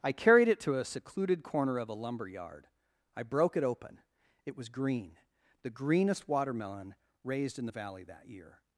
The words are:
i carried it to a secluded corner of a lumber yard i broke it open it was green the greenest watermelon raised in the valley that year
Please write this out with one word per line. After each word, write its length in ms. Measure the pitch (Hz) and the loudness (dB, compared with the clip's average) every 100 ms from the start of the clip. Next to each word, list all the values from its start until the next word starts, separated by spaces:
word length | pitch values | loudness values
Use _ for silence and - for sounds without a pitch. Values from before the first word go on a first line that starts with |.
i 80 | 143 | -2
carried 360 | 135 226 240 233 | 4 8 8 8
it 120 | 208 | 4
to 180 | - 131 | 0 -2
a 60 | |
secluded 580 | - 127 - - 190 175 | -4 -10 -8 -4 0 0
corner 340 | - 156 135 123 | 0 -2 0 -2
of 100 | 110 | -4
a 60 | |
lumber 340 | 107 117 120 95 | -8 -8 -6 -8
yard 400 | 92 85 78 65 _ _ _ _ | -10 -12 -14 -20 _ _ _ _
i 60 | - | -10
broke 340 | 117 139 175 | -4 2 4
it 80 | 170 | 4
open 360 | 135 120 - - _ _ _ _ - | 0 -2 -10 -20 _ _ _ _ -12
it 100 | 135 | -10
was 100 | 117 | -10
green 500 | 117 135 123 90 82 _ _ _ _ | -4 0 -2 -4 -18 _ _ _ _
the 80 | 127 | -12
greenest 580 | 117 139 170 196 190 - | -6 2 4 4 0 0
watermelon 680 | 143 135 120 101 98 98 - _ _ | -2 0 -4 -6 -10 -14 -18 _ _
raised 360 | 127 135 139 - | -6 -2 -4 -4
in 80 | |
the 60 | 117 | -8
valley 340 | 113 101 95 | -8 -10 -12
that 240 | 90 80 - | -16 -18 -16
year 320 | 101 80 - _ | -18 -18 -20 _